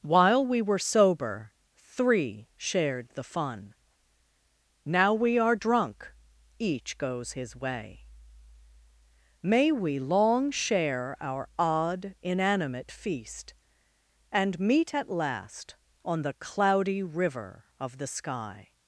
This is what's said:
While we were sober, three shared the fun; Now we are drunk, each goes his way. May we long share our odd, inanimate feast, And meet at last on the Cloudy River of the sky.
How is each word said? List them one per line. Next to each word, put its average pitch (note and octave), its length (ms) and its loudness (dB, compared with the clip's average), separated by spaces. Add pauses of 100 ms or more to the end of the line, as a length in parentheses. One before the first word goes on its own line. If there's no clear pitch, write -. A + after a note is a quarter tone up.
While F3+ 400 6
we B3 200 0
were G3+ 160 0
sober, C3+ 720 2 (240)
three D#3 800 0
shared C3+ 580 -2
the C3+ 100 -8
fun; A2+ 520 -6 (1080)
Now F#3 280 2
we A#3 240 2
are A3+ 200 2
drunk, G#3+ 560 -2 (440)
each E3 420 -4
goes B2 340 -6
his B2+ 240 -10
way. B2 480 -8 (1400)
May B3+ 300 4
we E3 260 0
long A3 540 2
share C#3 680 -2
our C3+ 280 -6 (100)
odd, F3 640 0
inanimate F3+ 680 -2
feast, - 600 -8 (760)
And G3 300 0
meet C#4 340 2
at - 140 -2
last C3+ 680 -6 (300)
on E3 180 -2
the C#3+ 120 -2
Cloudy G3 680 0
River C3+ 640 -4 (160)
of C3 160 -8
the C#3 100 -8
sky. G#2+ 640 -8 (200)